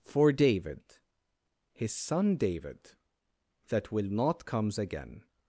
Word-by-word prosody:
For 150 +1 +5
David, 105 - +2 0.9
his 110 -1 -4
son 190 +5 +1
David, 90 - -4 0.8
That - - -2
will 105 -2 -1
not 135 +12 0
comes 110 -2 -2
again. 100 -4 -7
110 Hz, 110 wpm, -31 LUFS, 100-150 Hz, 0.9 s, For